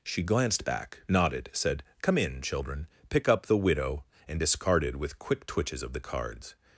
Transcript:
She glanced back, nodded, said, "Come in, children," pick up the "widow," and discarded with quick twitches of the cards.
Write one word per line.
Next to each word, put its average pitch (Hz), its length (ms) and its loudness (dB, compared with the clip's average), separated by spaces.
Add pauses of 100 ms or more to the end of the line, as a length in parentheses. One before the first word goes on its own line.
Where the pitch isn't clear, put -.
She - 200 -2
glanced 113 420 2
back, - 420 -6
nodded, 85 460 2
said, 71 300 -2 (180)
"Come 190 160 4
in, 67 240 -2
children," 69 460 -4 (220)
pick 147 200 2
up 113 160 4
the 110 120 6
"widow," 76 460 0 (240)
and 78 140 -4
discarded 78 580 2
with 73 220 -6
quick - 280 -4
twitches - 360 -4
of 65 100 -8
the 67 80 -6
cards. 60 540 -8 (220)